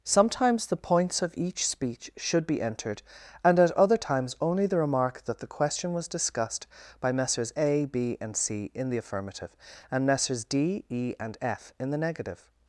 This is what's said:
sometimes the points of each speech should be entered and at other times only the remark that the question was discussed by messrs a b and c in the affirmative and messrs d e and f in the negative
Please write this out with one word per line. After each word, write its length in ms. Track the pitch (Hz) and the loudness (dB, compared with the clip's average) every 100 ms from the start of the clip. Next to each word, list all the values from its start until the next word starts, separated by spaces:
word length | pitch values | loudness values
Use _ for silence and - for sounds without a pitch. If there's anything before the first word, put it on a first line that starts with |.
sometimes 600 | - 202 226 - 254 233 | 4 4 4 4 2 2
the 120 | - 175 | -2 -6
points 440 | - 175 180 - | 2 2 2 -2
of 140 | 170 | -4
each 320 | - 175 - - | -4 -4 -2 -4
speech 460 | - 123 117 - - | -2 -4 -4 -14 -8
should 300 | - 170 160 | 0 0 0
be 160 | 151 | -2
entered 400 | 113 113 113 104 - - - - | -2 -4 -6 -8 -12 -20 -20 2
and 160 | 180 175 | 6 8
at 120 | 175 | 6
other 260 | - 196 226 | 6 6 4
times 400 | - 135 127 - | 2 -2 -2 -2
only 280 | 160 185 196 | -2 0 2
the 100 | 180 | 2
remark 480 | 151 131 127 - | 2 2 0 -2
that 140 | - 113 | -8 -6
the 80 | - | -8
question 460 | - 147 - 180 | -2 -2 0 -4
was 140 | 170 165 | -4 -6
discussed 600 | 170 - - 113 - - - - - | -4 -4 -2 -4 -6 -12 -20 -20 -4
by 100 | 127 | -2
messrs 400 | 131 127 - 117 - | 0 0 -2 -2 0
a 300 | 147 147 143 | 2 2 0
b 300 | 123 120 - | -2 -2 -4
and 160 | 110 101 | -6 -6
c 340 | - 104 104 | -4 -4 -6
in 160 | - 131 | -6 -2
the 80 | 120 | -2
affirmative 580 | - 98 98 - 92 _ - - - | -4 -6 -6 -10 -12 _ -20 -20 -6
and 140 | 131 | 0
messrs 400 | 135 135 - 123 | 2 2 0 -4
d 400 | - 139 160 202 - | -2 0 0 -2 -6
e 260 | 120 123 - | -4 -4 -6
and 180 | 110 107 | -10 -4
f 320 | 123 104 - _ | -4 -4 -8 _
in 120 | 131 | -4
the 80 | 147 | -2
negative 520 | 160 160 104 87 _ _ | -2 -4 -8 -10 _ _